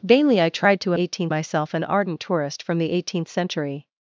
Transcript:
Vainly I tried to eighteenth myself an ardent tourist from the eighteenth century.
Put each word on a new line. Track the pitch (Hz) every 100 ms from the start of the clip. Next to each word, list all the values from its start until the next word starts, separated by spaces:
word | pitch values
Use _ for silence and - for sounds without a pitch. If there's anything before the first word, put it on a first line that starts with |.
Vainly | 190 254 294 214
I | 165
tried | - 202 196
to | 190 170
eighteenth | 180 - 165
myself | 156 160 160 156
an | 165
ardent | 165 196 190 156
tourist | - 175 143 -
from | - 170
the | 165
eighteenth | 180 - 175 165
century. | - 180 165 143 139 _ _